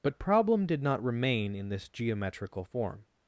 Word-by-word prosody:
But 140 0 0
problem 215 +1 +4
did 165 -5 0
not 140 -2 +1
remain 120 -4 +1
in 100 0 -7
this 100 -1 -6
geometrical 100 -4 -4
form. 105 +2 -6
120 Hz, 165 wpm, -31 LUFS, 100-140 Hz, -, problem